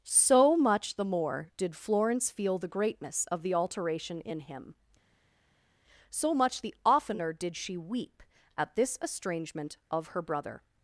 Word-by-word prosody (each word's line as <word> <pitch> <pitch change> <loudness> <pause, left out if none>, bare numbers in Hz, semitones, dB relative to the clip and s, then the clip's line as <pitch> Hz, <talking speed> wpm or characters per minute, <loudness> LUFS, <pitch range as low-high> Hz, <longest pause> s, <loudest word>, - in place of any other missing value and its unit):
So 275 +4 +8
much 215 -9 +3
the 200 - -2
more 160 -6 -3
did 180 -4 -3
Florence 225 +6 +1
feel 195 -3 -1
the 185 0 -7
greatness 185 -6 -2
of 175 -1 -3
the 185 0 -2
alteration 170 -2 -2
in 160 0 -8
him; 145 - -15 1.4
so 310 +1 +1
much 255 -3 +2
the 220 - -8
oftener 215 - +3
did 170 0 -7
she 190 - -6
weep 210 +9 -7 0.3
at - - -3
this 245 +3 +1
estrangement 165 - -6
of 160 0 -4
her 180 - -4
brother. 150 -3 -6
185 Hz, 150 wpm, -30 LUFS, 165-230 Hz, 1.4 s, So